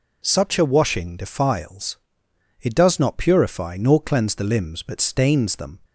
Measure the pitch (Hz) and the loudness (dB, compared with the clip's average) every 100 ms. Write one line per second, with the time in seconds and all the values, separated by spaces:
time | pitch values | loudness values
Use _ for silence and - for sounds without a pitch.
0 | _ _ - - 196 - 156 139 151 104 | _ _ -2 -2 0 0 2 2 2 -2
1 | 87 87 101 - 139 98 78 95 - - | -6 -10 -12 -2 -2 -2 -8 -12 -12 -12
2 | _ _ _ _ _ _ 123 113 180 - | _ _ _ _ _ _ -4 4 4 4
3 | 127 - - 180 110 - 85 90 120 151 | -2 0 2 4 2 -2 -8 -2 2 2
4 | - 139 107 - 101 113 82 82 - - | 2 -2 0 -2 -2 -2 -2 -10 -12 -6
5 | - - 131 151 107 - 73 95 _ | -4 0 2 2 0 -6 -12 -14 _